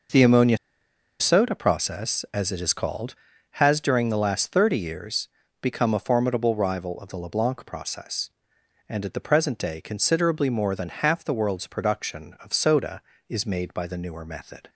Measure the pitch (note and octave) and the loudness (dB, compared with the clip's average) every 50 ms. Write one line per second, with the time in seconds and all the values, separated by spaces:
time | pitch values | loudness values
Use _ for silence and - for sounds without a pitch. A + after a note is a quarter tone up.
0 | _ _ - C#3 B2+ A#2+ A#2+ A#2+ A#2+ A#2+ A#2 - _ _ _ _ _ _ _ _ | _ _ 6 8 8 8 8 8 6 6 4 0 _ _ _ _ _ _ _ _
1 | _ _ _ _ - - E3+ F#3+ A#3+ A#3+ G#3+ _ - G2 E2 D#2+ - - F2 F#2 | _ _ _ _ 0 4 4 4 4 2 -2 _ 2 2 2 2 -2 -6 -6 -6
2 | A2 - - - - _ - G#2 G2 F#2+ G2 F2 F2+ E2+ - - - D#2+ E2 E2+ | -6 -6 -6 -8 -8 _ -4 -4 -2 -2 -4 -4 -2 -4 -2 -2 -2 -4 -4 -6
3 | A2 B2+ - _ _ _ _ _ _ _ - - D3 C#3+ D3+ D3+ - D3 C3 A#2+ | -8 -8 -10 _ _ _ _ _ _ _ 0 4 4 4 4 2 0 2 2 2
4 | A#2+ A#2 A2 G#2+ G#2 G2+ G2 - - - - F3+ G#3 A3 F#3 A2+ F2 D#2+ D#2+ E2+ | 2 2 0 2 0 0 0 -2 -4 0 2 2 2 2 2 -2 -4 -4 -6 -8
5 | F2+ G#2+ - - - _ _ _ _ _ _ _ - B2+ - - B2 A2 A2 G2+ | -10 -6 -6 -8 -8 _ _ _ _ _ _ _ -6 -6 0 0 0 0 0 -2
6 | - - B2 A#2+ B2 B2+ A#2+ A2+ A#2 A#2 A2 G#2 G2+ F#2 F#2+ F#2 F2 F2+ F2 - | 0 0 0 2 2 0 0 0 0 0 0 0 -2 -2 -2 -4 -4 -6 -8 -8
7 | - F2+ - F2+ F2 F2 - G#2+ A2+ B2 C3 - - - - D#2 D#2 - - - | -10 -10 -10 -8 -8 -4 -2 0 0 0 -2 -4 -10 -12 -12 -10 -10 -10 -10 -12
8 | - - - - - - _ _ _ _ _ _ _ _ _ _ _ _ A#2 G#2 | -12 -10 -8 -8 -8 -10 _ _ _ _ _ _ _ _ _ _ _ _ -6 -4
9 | G2 F#2+ - - - - D3+ D#3+ D#3 D#3 A#2+ _ - E2+ D#2+ D#2+ _ - G#2+ G2+ | -4 -4 -6 -8 0 2 2 2 2 -2 -4 _ -4 -6 -6 -8 _ -8 -4 -2
10 | - - E3 E3 F3 E3+ D#3+ D#3 D3 C3+ A#2+ A2 G#2 G2 F#2+ F#2 F2+ E2+ - - | 0 0 2 2 2 0 0 0 0 0 0 0 0 0 -2 -2 -6 -8 -4 0
11 | - D3+ E3 - - - C3+ A2+ G#2+ G#2 F#2+ F#2 - - - A2 F#2+ G#2+ G#2+ - | 0 0 0 0 -2 -4 -2 0 0 0 0 -4 -8 -8 -8 -2 0 0 0 0
12 | - - - D#2+ D#2 E2 E2 _ - - - - - D#3 D#3 C#3 G2+ - F#2 F#2 | -4 -10 -10 -10 -14 -14 -18 _ -10 -6 -4 0 2 4 4 4 2 -2 -10 -12
13 | _ _ _ _ _ _ B2 G#2+ - A#2 F#2+ F2+ F2+ F2 - - F2 F2 F2+ F2 | _ _ _ _ _ _ -6 -4 -2 -2 -2 -2 -2 -4 -4 -6 -6 -4 -6 -6
14 | F2 F2+ D#2+ D#2+ D#2+ D#2+ D#2+ D2+ - - - - - - _ | -6 -6 -8 -10 -10 -10 -10 -12 -12 -16 -18 -18 -18 -20 _